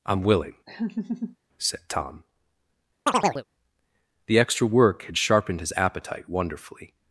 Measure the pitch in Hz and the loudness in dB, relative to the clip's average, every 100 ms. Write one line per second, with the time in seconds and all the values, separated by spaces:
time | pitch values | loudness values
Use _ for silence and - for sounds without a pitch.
0 | - 95 95 98 - - - - 226 - | -2 0 4 2 0 -12 -20 -8 -6 -6
1 | - 226 226 - _ _ - - _ - | -6 -8 -8 -12 _ _ -6 -6 _ -6
2 | 67 80 _ _ _ _ _ _ _ _ | -6 -12 _ _ _ _ _ _ _ _
3 | 285 190 196 139 - _ _ _ _ _ | 0 2 2 -2 -10 _ _ _ _ _
4 | _ _ - 110 120 - 120 117 113 90 | _ _ 2 4 4 2 2 6 4 2
5 | - 85 - 107 - 87 82 - 95 - | -8 -4 2 2 2 -6 -4 0 0 -2
6 | - - - 87 87 73 - - 78 _ | -10 -12 -6 -4 -4 -6 -14 -20 -20 _
7 | _ | _